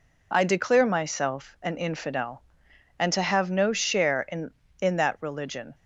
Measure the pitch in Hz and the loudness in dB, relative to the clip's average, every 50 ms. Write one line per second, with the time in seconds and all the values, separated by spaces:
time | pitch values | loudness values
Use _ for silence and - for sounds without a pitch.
0 | _ _ _ _ _ _ - 185 190 180 196 185 - - 247 247 254 226 185 165 | _ _ _ _ _ _ 2 2 4 4 2 0 2 4 4 4 6 4 2 0
1 | 160 156 - - 143 135 131 139 - - - _ - 170 165 - 175 170 160 - | -2 -4 -4 -2 -2 -2 -2 -6 -10 -16 -20 _ -6 -6 -4 -2 -4 -4 -4 -4
2 | - 151 139 135 120 117 127 - _ _ _ _ _ _ - - _ _ _ - | -6 -6 -4 -4 -6 -6 -10 -16 _ _ _ _ _ _ -20 -20 _ _ _ -2
3 | - 175 170 190 180 170 196 190 185 180 185 190 196 220 226 - - - - 202 | 0 0 0 0 0 2 2 2 2 2 2 2 2 2 2 -2 -2 0 2 2
4 | 170 147 139 131 - - 175 165 160 - _ _ _ _ _ _ 185 185 180 170 | 2 2 2 0 -2 -6 -8 -8 -8 -10 _ _ _ _ _ _ 0 0 2 2
5 | 156 147 - _ 156 151 143 147 143 139 - 127 113 135 151 _ _ | 0 0 0 _ -8 -8 -6 -6 -8 -8 -8 -10 -12 -12 -18 _ _